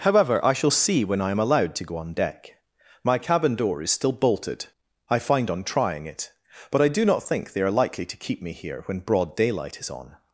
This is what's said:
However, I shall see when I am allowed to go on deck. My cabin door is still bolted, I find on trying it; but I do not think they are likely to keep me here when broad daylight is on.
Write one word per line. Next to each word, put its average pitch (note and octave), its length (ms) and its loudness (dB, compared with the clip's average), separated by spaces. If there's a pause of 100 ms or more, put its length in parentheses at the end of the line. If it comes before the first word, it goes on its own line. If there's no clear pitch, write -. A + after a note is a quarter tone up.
However, F#3+ 420 4
I C3+ 100 4
shall C#3+ 180 2
see D3+ 340 2
when G2 160 0
I F#2+ 80 0
am G2 100 0
allowed A2 360 2
to - 80 -8
go E2+ 140 -8
on E2 160 -8
deck. - 420 -4 (480)
My B2+ 140 2
cabin D#3+ 360 2
door G2 280 0
is E2 100 -2
still C3 220 0
bolted, G#2 540 0 (420)
I A#2+ 100 2
find B2+ 300 0
on F2+ 120 -4
trying F2+ 440 -2
it; - 260 -12 (380)
but C#3 100 0
I D3 80 4
do G3+ 160 0
not E3 180 2
think - 300 -6
they G2 100 -2
are G2 80 2
likely G#2 360 0
to - 100 -14
keep - 260 -8
me E2+ 120 -8
here C#2 320 -10
when F#2+ 140 -6
broad F2+ 360 0
daylight G2+ 420 -2
is - 120 -12
on. B1+ 260 -14 (180)